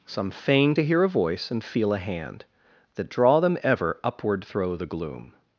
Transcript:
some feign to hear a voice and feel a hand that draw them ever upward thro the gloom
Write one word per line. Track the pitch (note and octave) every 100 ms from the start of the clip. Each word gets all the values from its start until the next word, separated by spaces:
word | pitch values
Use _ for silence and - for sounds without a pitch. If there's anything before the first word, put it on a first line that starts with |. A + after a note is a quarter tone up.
some | - - G2
feign | - - C#3 C#3+
to | D3+
hear | D3+ E3
a | F#3+
voice | E3 E2 F#2 -
and | A#2
feel | - A#2+ G#2
a | G2+
hand | F#2 F2 C#2+ G1+ - _ _ _ _
that | - F#2+
draw | - B2 D3+
them | F3+ F3
ever | C3 B2 E2 -
upward | - - G#2+ G2
thro | - G#2 F2+ E2+
the | F2
gloom | E2 D#2+ B1 A#1 _ _